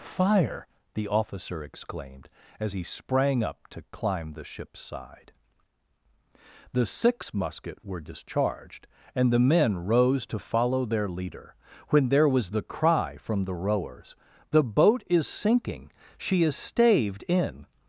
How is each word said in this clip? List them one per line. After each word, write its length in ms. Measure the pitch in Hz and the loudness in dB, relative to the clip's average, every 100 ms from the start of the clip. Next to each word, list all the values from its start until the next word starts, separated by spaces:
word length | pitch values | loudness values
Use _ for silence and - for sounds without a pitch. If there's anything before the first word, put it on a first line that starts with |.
"Fire!" 640 | - - 185 208 113 - - _ _ | -12 -2 4 4 2 -2 -12 _ _
the 120 | - 104 | -6 0
officer 560 | 107 107 95 - 82 | 0 -2 -8 -8 -8
exclaimed 640 | 76 - - 85 69 67 65 _ - - | -8 -12 -10 -10 -10 -14 -20 _ -20 -8
as 140 | 110 | -4
he 120 | 95 | -4
sprang 600 | 85 - - 131 139 131 | -6 -10 -2 0 2 0
up 240 | 95 - _ | -2 -6 _
to 140 | - - | -16 -16
climb 400 | - 110 90 80 | -6 -4 -2 -6
the 140 | 78 - | -10 -12
ship's 340 | - 78 - | -12 -14 -14
side. 540 | - 71 65 69 - _ _ _ _ _ _ _ _ _ _ _ - - - | -12 -12 -12 -20 -20 _ _ _ _ _ _ _ _ _ _ _ -20 -20 -4
The 140 | 123 123 | -2 -2
six 480 | - 240 240 - | 2 0 0 -6
musket 500 | 104 82 - - 78 | -4 -4 -6 -12 -12
were 160 | 101 90 | -8 -8
discharged, 880 | 76 78 - 147 123 - - - - _ - | -8 -14 -6 0 0 -2 -14 -20 -20 _ -8
and 180 | 127 127 | 0 2
the 80 | 120 | 4
men 380 | 127 170 127 90 90 | 4 4 2 0 2
rose 400 | 120 127 135 - | 4 4 2 -2
to 120 | 107 | -8
follow 460 | - 113 123 131 120 | -2 0 0 0 -2
their 240 | 110 101 | -2 -2
leader, 440 | 90 92 69 - _ _ - - | -4 -6 -8 -18 _ _ -20 2
when 180 | 151 127 | 2 4
there 220 | 139 151 | 4 4
was 220 | 131 98 | 2 0
the 100 | 104 | -4
cry 560 | - - 160 156 78 71 | -4 0 2 2 0 -8
from 260 | - 104 | -4 -2
the 100 | 92 | -2
rowers 640 | 87 98 107 71 64 - - _ _ _ | -2 0 0 -2 -10 -20 -20 _ _ _
"The 120 | 156 | 2
boat 400 | 131 104 180 240 - | 2 4 4 4 0
is 200 | 175 147 | 0 0
sinking! 640 | - 208 240 - 71 69 _ - - | -2 2 2 0 -8 -14 _ -20 -12
She 260 | - 185 | -2 2
is 120 | 160 - | 2 0
staved 680 | - - 233 185 107 98 - | -4 2 4 4 2 -4 0
in!" 380 | 180 117 69 - _ | 0 0 -6 -20 _